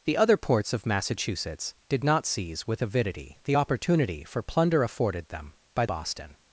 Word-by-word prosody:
The 155 - +1
other 220 0 +7
ports 125 - +1
of 115 -5 -3
Massachusetts 100 -3 -2
did 135 0 -1
not 155 +2 +4
seize 90 -3 -3
with 115 +2 -3
avidity 95 - -2
the 140 - +1
opportunity 140 - +2
for - - -5
plunder 165 -2 +3
afforded 100 -8 -2
them 75 -1 -12 0.2
by - - +2
Boston. - - -6
120 Hz, 165 wpm, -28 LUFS, 90-145 Hz, 0.2 s, other